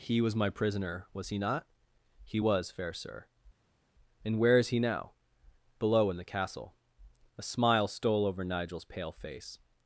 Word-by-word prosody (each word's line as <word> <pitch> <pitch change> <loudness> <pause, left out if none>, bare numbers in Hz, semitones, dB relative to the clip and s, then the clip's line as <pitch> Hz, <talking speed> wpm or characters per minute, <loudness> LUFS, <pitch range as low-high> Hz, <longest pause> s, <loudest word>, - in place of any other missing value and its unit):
He 115 -1 +1
was 115 -2 +2
my 105 -2 +2
prisoner, 95 -3 -3
was 95 -1 -7
he 105 - -4
not?" 100 0 -1 0.6
"He 110 - -3
was, 105 -5 +2
fair - - -7
sir." - - -10 1.0
"And 110 0 -1
where 120 +2 +8
is 120 -1 +4
he 120 - +2
now?" 120 -1 -1 0.7
"Below 110 -2 +4
in 90 - -4
the 90 +1 -12
castle." 95 -1 -5 0.6
A - - -10
smile 115 -3 +4
stole 105 +1 +1
over 95 -1 -2
Nigel's 90 -1 -4
pale - - -8
face. - - -12
105 Hz, 165 wpm, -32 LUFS, 95-115 Hz, 1.0 s, where